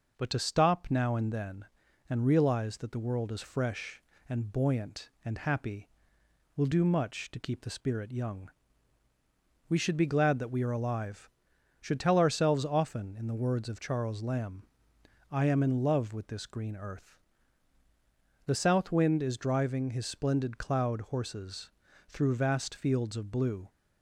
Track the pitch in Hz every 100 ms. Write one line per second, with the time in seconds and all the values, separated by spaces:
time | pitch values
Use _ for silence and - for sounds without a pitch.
0 | _ _ 123 123 - - 160 175 - 127
1 | 123 117 110 110 98 95 101 _ _ _
2 | _ 120 123 160 143 117 110 - 117 117
3 | 113 123 113 107 - - 123 107 - -
4 | _ _ - 123 110 131 135 127 104 -
5 | - _ 117 110 151 143 117 101 - _
6 | _ _ _ _ _ - 139 170 175 170
7 | 110 - - - - 120 - - 135 113
8 | 104 123 120 95 92 _ _ _ _ _
9 | _ _ _ _ _ _ _ 165 - 160
10 | 160 143 151 131 120 127 123 120 120 117
11 | 104 101 - _ _ _ _ _ - 139
12 | 175 180 165 - 156 143 143 147 156 117
13 | 98 104 113 113 123 123 117 107 - 123
14 | 113 104 117 127 107 95 - _ _ _
15 | _ _ _ 139 143 139 135 127 139 151
16 | 110 110 - 107 - 113 110 101 101 92
17 | _ _ _ _ _ _ _ _ _ _
18 | _ _ _ _ - 135 175 185 - 165
19 | 160 156 135 123 135 135 135 131 131 123
20 | 117 - 139 139 131 117 - 135 123 117
21 | 107 131 117 110 95 95 - _ _ _
22 | _ - 143 120 135 135 - - 143 131
23 | 117 110 104 120 127 101 92 _ _ _